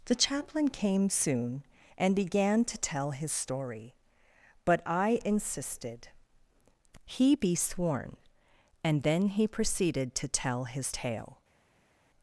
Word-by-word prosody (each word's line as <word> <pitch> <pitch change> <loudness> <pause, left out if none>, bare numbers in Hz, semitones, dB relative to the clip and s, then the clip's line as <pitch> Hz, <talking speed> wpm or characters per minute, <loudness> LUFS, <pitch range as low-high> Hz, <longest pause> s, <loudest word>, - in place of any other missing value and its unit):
The 245 - +2
chaplain 285 +4 +2
came 195 -4 +1
soon, 130 -6 +1 0.3
and 190 +2 +3
began 200 +4 +3
to 225 - -5
tell 145 -8 -2
his 150 +2 -5
story, 130 -3 -4 0.7
but 175 -1 +4
I 195 +8 +2
insisted, 140 - -3 1.0
he 265 +3 +4
be 195 -10 +1
sworn, 165 -5 -1 0.7
and 155 -3 +2
then 165 +6 +3
he 215 +2 +2
proceeded 170 - -1
to 145 - -2
tell 125 -2 -1
his 130 +1 -4
tale. 115 -5 -6
170 Hz, 120 wpm, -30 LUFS, 135-205 Hz, 1.0 s, but